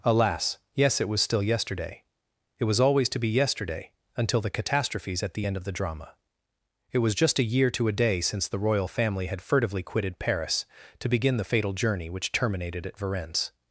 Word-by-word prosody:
Alas! 115 -2 +3 0.2
yes, 140 -1 +4
it - - 0
was 105 0 +2
still 110 -3 +2
yesterday, 100 -6 -2 0.5
it - - -2
was 110 0 +2
always 135 0 +5
to 130 +2 -3
be 115 -2 0
yesterday 110 - 0 0.3
until 120 0 +2
the 110 - -3
catastrophes 105 -5 -1
at 100 -5 -5
the 105 -1 -2
end 100 -1 -2
of 95 - -9
the 100 - -5
drama. 85 -5 -6 0.8
It 125 - +3
was 115 -3 +2
just 160 +6 +4
a 130 -5 +2
year 130 +2 +4
to 115 -2 0
a - - 0
day 105 -4 +2
since 95 0 +1
the 100 - -5
royal 105 -2 +1
family 100 -5 -1
had 95 -2 -6
furtively 100 -6 +1
quitted 95 -3 -4
Paris - - 0 0.4
to 125 - -2
begin 125 +2 +3
the 105 -5 -1
fatal 105 -2 0
journey 95 -5 -1
which 95 0 -3
terminated 90 -7 -2
at - - -10
Varennes. 95 -5 -2
105 Hz, 200 wpm, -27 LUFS, 95-120 Hz, 0.8 s, always